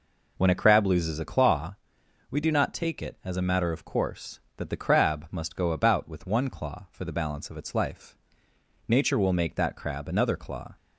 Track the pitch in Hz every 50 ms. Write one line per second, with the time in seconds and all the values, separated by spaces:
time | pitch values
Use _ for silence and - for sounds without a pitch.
0 | _ _ _ _ _ _ _ - 92 92 90 - - 110 107 110 104 95 92 90
1 | 82 80 76 76 78 - - 131 127 117 87 71 76 85 95 _ _ _ _ _
2 | _ _ _ _ _ _ 131 147 151 160 151 147 139 - - - 165 165 160 -
3 | - 65 - _ - 95 90 92 90 90 92 92 87 85 82 78 - - - 123
4 | 90 - - - - - - - _ _ _ - 90 85 - - - - 151 156
5 | 110 80 78 76 76 - 98 85 80 - - - 90 85 82 73 - 113 104 80
6 | - - 82 - - 92 101 120 139 131 - - - 73 73 - 95 _ _ -
7 | 90 82 73 82 80 76 73 73 - - 80 78 - - - 113 95 69 - -
8 | - - - _ _ _ _ _ _ _ _ _ _ _ _ _ _ - 113 131
9 | 139 - 143 113 98 92 90 87 85 - - - 87 73 - - - 78 69 71
10 | 73 78 87 101 123 120 90 - - - 71 62 - - - _ _ _ _